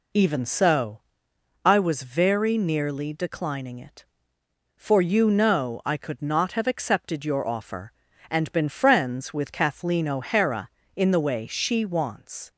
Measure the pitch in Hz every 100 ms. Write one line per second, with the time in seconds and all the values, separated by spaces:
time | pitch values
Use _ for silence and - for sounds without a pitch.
0 | _ 202 185 143 120 - 185 151 113 110
1 | _ _ _ _ _ _ 180 202 180 147
2 | 127 139 185 202 220 226 180 156 147 139
3 | 147 151 175 - 160 139 131 123 123 -
4 | _ _ _ _ _ _ _ _ - 208
5 | 175 214 220 202 220 175 127 117 - 151
6 | - 139 147 156 180 - 226 - - 202
7 | - 151 151 139 120 117 - 92 104 _
8 | _ _ - 160 156 170 151 - 269 220
9 | 127 127 - 151 139 - 156 - 175 175
10 | 156 135 - 220 175 110 - _ _ -
11 | 190 180 147 120 113 - - 233 214 170
12 | 131 101 - - -